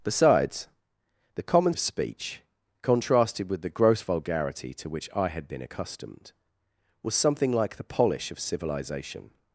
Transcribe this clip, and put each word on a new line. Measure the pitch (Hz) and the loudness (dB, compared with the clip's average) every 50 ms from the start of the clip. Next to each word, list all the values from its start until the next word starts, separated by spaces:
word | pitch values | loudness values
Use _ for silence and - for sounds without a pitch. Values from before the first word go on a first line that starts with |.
| _ | _
Besides, | 107 - - 160 151 117 76 69 71 - - - _ _ _ _ _ _ _ _ _ _ _ _ _ _ | -2 2 6 6 6 8 6 4 0 -4 -12 -14 _ _ _ _ _ _ _ _ _ _ _ _ _ _
the | - - | -10 -4
common | - - 175 180 180 | 2 4 4 4 4
of | 170 - | 0 0
speech, | - - - - 71 55 52 _ - - - - _ _ _ _ _ _ _ _ | -6 -6 -4 -4 -4 -4 -6 _ -12 -12 -12 -14 _ _ _ _ _ _ _ _
contrasted | - - 123 120 117 - 131 123 117 107 - - 101 90 | 2 2 2 2 4 4 4 4 4 4 0 -6 -4 -4
with | 95 82 | -4 -4
the | 78 87 | -4 -8
gross | - - 113 110 113 110 | 0 4 6 6 6 4
vulgarity | - - 90 82 76 85 82 80 73 69 69 - - 64 - | 0 -2 -2 -2 -2 -2 -2 -2 -2 -2 -6 -8 -12 -12 -12
to | - - 80 | -10 -10 -8
which | 78 78 - - - | -6 -6 -8 -6 -2
I | 101 95 85 | -2 -2 -2
had | 80 82 73 | -2 -8 -10
been | 71 73 65 | -8 -10 -10
accustomed, | 64 - - - 92 - - - 58 55 50 - _ - _ _ _ _ _ _ _ _ _ _ _ _ _ _ - | -10 -10 -8 -10 -8 -10 -10 -14 -14 -14 -14 -18 _ -20 _ _ _ _ _ _ _ _ _ _ _ _ _ _ -6
was | 113 - | -4 -2
something | - - 151 147 143 143 127 | 2 2 2 2 2 0 0
like | 123 117 107 101 - | 2 0 0 -2 -4
the | - - _ | -12 -14 _
polish | - - 123 104 73 65 - - | 2 2 2 2 2 -2 -6 -12
of | 82 - | -10 -10
civilization. | - - - 76 85 78 73 71 67 67 73 69 69 - - - - - _ _ _ _ | -6 -6 -6 -4 -4 -4 -4 -4 -6 -6 -8 -8 -8 -10 -14 -14 -16 -18 _ _ _ _